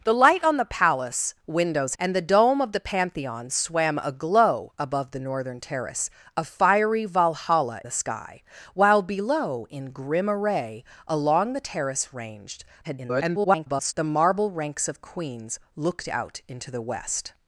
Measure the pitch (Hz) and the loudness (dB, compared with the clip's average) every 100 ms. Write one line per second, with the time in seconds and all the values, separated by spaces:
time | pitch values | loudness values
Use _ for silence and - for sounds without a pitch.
0 | - 240 - 349 320 294 226 - 175 135 | 2 6 6 8 2 2 -2 4 4 4
1 | 123 - - - - 160 175 151 135 - | -2 -4 -6 -8 -4 0 2 0 -2 -2
2 | 185 185 165 202 233 277 254 202 - 190 | -2 -2 4 6 6 4 0 -4 -4 -2
3 | 180 - 135 117 120 - - 165 160 147 | -2 -4 -8 -8 -6 -6 -2 0 2 0
4 | 143 135 160 214 220 123 92 - 143 139 | -4 -6 2 4 4 2 -6 -8 -4 -2
5 | 131 135 131 135 127 123 - 135 113 - | -4 -8 -6 -6 -6 -10 -8 -6 -6 -6
6 | - _ - - 160 - 185 208 214 220 | -8 _ -10 -8 -8 2 4 4 4 0
7 | 214 180 170 151 - 165 127 113 120 - | 0 2 2 2 2 2 2 -6 -8 -6
8 | - 107 - 87 _ - - 180 202 208 | -6 -6 -10 -20 _ -20 -14 4 6 6
9 | 180 196 214 311 208 123 107 143 135 131 | 2 -4 -2 0 0 -4 -8 -10 -10 -10
10 | 135 165 208 202 208 185 117 110 - - | -2 0 0 -2 0 -2 -4 -12 -18 -20
11 | - 156 147 160 220 269 - 180 135 131 | -4 0 4 2 2 -4 -8 -6 -4 -4
12 | - 127 113 107 101 - - _ 165 135 | -8 -10 -12 -14 -16 -18 -18 _ -10 -10
13 | 123 127 165 175 196 190 151 139 - - | -4 -2 0 0 2 2 0 -4 -4 -4
14 | 156 151 170 196 208 170 147 147 - 143 | 0 4 4 2 -2 -4 -6 -6 -8 -8
15 | - - 156 120 110 - _ - 156 175 | -12 -10 -8 -8 -12 -14 _ -4 -4 -4
16 | - 120 90 - - 123 - 123 113 113 | -6 -6 -6 -12 -14 -14 -10 -8 -6 -8
17 | - - - _ | -6 -8 -8 _